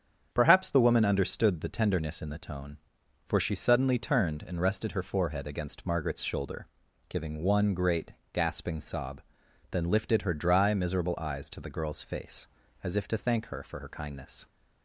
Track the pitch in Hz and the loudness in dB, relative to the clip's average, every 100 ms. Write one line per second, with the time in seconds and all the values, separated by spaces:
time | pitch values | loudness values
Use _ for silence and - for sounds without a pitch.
0 | _ _ _ - 120 185 - 135 120 120 | _ _ _ 2 6 6 6 4 6 6
1 | 104 98 - - 110 85 85 - 107 92 | 4 4 0 2 2 2 -4 0 2 2
2 | 76 - 76 76 - 69 71 76 _ _ | 0 -4 -6 -8 -8 -8 -8 -12 _ _
3 | _ _ _ 101 - 101 - 120 131 123 | _ _ _ 0 0 0 4 4 4 0
4 | - 135 87 76 - 85 90 98 107 95 | 2 2 2 -2 -4 0 0 0 -4 -4
5 | - 98 85 76 71 73 76 - - 85 | -2 0 0 -2 -4 -6 -6 -6 -2 0
6 | 76 - - 78 69 69 - _ _ _ | 0 -2 -2 -2 -4 -8 -12 _ _ _
7 | _ 90 78 78 87 104 104 90 90 85 | _ -4 -4 -2 2 4 2 2 2 0
8 | - - _ - 82 - - 80 - 80 | -4 -20 _ -2 0 -2 -4 -4 -4 -4
9 | 67 69 _ _ _ _ _ 90 85 104 | -6 -10 _ _ _ _ _ -2 2 0
10 | - 110 95 76 87 90 101 104 90 92 | 2 0 0 0 4 4 4 2 0 0
11 | 87 - 78 71 71 - 73 78 78 76 | 0 -2 -4 -6 -8 -10 -8 -4 -4 -4
12 | - 85 - - - _ _ _ 92 95 | -6 -8 -6 -12 -12 _ _ _ -4 -4
13 | - 110 - 117 - 67 - 76 71 - | -2 -4 0 -2 -2 -10 -8 -10 -10 -8
14 | 76 69 67 - - _ _ _ | -8 -8 -10 -12 -12 _ _ _